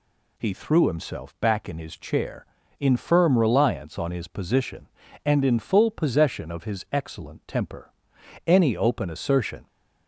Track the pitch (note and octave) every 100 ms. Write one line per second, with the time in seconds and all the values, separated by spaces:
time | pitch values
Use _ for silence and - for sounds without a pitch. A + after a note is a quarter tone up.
0 | _ _ _ _ A2 F#2+ - D#3+ C#3+ E2+
1 | - C2+ C2+ _ A2+ G#2+ - E2 D#2+ -
2 | - C#3 C#2 G#1 _ _ _ _ C#3 B2
3 | - F3 E3+ B2 A2+ B2+ C#3+ D2+ C#2 -
4 | E2+ F2 E2+ - F2 B2+ - B1 B1+ _
5 | - - D3 D3 C3+ A#2+ - G3 A3+ -
6 | D3 A#2+ D3+ - D#2 E2+ A2 G2 - C#3+
7 | - - C#2+ D#2+ - B2+ F#2+ C2+ - _
8 | _ _ - - - F#3+ D#3+ F2 G#2+ -
9 | F#2 D#2+ - C3+ - A#1+ - _ _ _